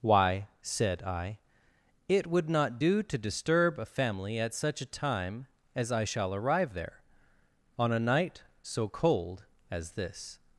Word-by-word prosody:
Why," 100 Hz, -3 st, +5 dB
said 90 Hz, -2 st, 0 dB
I," 95 Hz, +2 st, -5 dB, 0.7 s
it 190 Hz, -2 st, +4 dB
would 170 Hz, -1 st, +2 dB
not 145 Hz, -7 st, +2 dB
do 185 Hz, -, +4 dB
to -, -, -3 dB
disturb 165 Hz, -, +3 dB
a 110 Hz, -, -5 dB
family 110 Hz, -4 st, -2 dB
at 115 Hz, 0 st, -1 dB
such 150 Hz, +5 st, -1 dB
a -, -, -5 dB
time 120 Hz, -3 st, -3 dB, 0.3 s
as 125 Hz, -2 st, -1 dB
I 110 Hz, -2 st, +1 dB
shall 100 Hz, -3 st, -1 dB
arrive 100 Hz, -, +1 dB
there, -, -, -8 dB, 0.8 s
on 120 Hz, -1 st, +3 dB
a 115 Hz, -, +2 dB
night 140 Hz, +10 st, +2 dB, 0.2 s
so 110 Hz, -2 st, -3 dB
cold 100 Hz, -, 0 dB, 0.3 s
as 85 Hz, 0 st, -6 dB
this." -, -, -7 dB
115 Hz, 155 wpm, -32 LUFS, 100-150 Hz, 0.8 s, Why